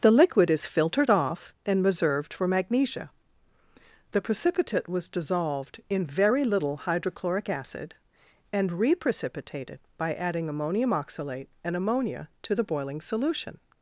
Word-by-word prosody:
The 220 Hz, -, +9 dB
liquid 230 Hz, -, +7 dB
is 155 Hz, -1 st, +3 dB
filtered 170 Hz, -, +3 dB
off 180 Hz, -3 st, +1 dB
and 195 Hz, -2 st, +2 dB
reserved 160 Hz, -6 st, +1 dB
for 185 Hz, -, -2 dB
magnesia. 210 Hz, +8 st, 0 dB, 1.0 s
The 205 Hz, -, +3 dB
precipitate 310 Hz, -, 0 dB
was 180 Hz, -1 st, -3 dB
dissolved 165 Hz, 0 st, -3 dB
in 190 Hz, -3 st, 0 dB
very 205 Hz, -, +3 dB
little 170 Hz, -, +1 dB
hydrochloric 180 Hz, +3 st, -2 dB
acid -, -, -6 dB, 0.6 s
and 190 Hz, -3 st, +1 dB
reprecipitated 250 Hz, -, -1 dB, 0.2 s
by 160 Hz, -1 st, -1 dB
adding 170 Hz, -1 st, -3 dB
ammonium 165 Hz, -, 0 dB
oxalate 145 Hz, -, -4 dB, 0.2 s
and 175 Hz, +1 st, -2 dB
ammonia 215 Hz, -3 st, -1 dB
to 205 Hz, -, 0 dB
the 235 Hz, -, +1 dB
boiling 150 Hz, -4 st, -4 dB
solution. 280 Hz, -, -2 dB
180 Hz, 130 wpm, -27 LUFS, 160-220 Hz, 1.0 s, The